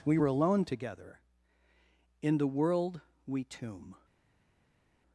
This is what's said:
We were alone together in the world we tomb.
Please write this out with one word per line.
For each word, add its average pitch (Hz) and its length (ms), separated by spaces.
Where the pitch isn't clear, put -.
We 151 140
were 156 120
alone 165 380
together 104 540
in 151 160
the 143 100
world 170 540
we 135 160
tomb. - 560